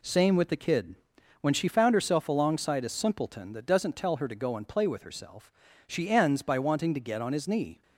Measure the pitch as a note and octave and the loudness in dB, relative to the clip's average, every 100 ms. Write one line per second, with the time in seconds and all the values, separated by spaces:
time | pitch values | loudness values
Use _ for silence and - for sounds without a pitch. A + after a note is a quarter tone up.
0 | - F3+ F#3+ F#3 E3+ D3+ - C#3 E2+ F#2 | 2 4 6 4 2 -2 0 0 -2 -18
1 | _ _ _ _ C#3+ C#3+ F3+ - A#3 G#3+ | _ _ _ _ -2 0 2 4 4 4
2 | - E3 - C#3+ D3 D#3 - C#3 A#2+ - | 2 0 2 0 0 0 -2 -4 -4 -2
3 | A3 G#3 A#2 A2 F#2+ A2 B2 F#3 G3+ - | -2 -2 -6 -8 -12 -12 0 2 2 -4
4 | F#3 D3+ C3+ G#2+ B2+ A2+ G#2+ G#3 G#3 G#2 | -4 -2 -4 -4 -4 -4 -4 -2 -2 -4
5 | - - - G#2+ - _ _ _ _ - | -10 -16 -16 -20 -20 _ _ _ _ -6
6 | F3 A3+ D#3+ C#3 - C3 C#3 D3+ E3 C#3+ | 2 4 4 2 0 0 0 0 0 -2
7 | A2+ A2 A#2+ D3 C#3+ A3 F2 E2 _ | -4 -4 -2 -4 -2 -4 -4 -10 _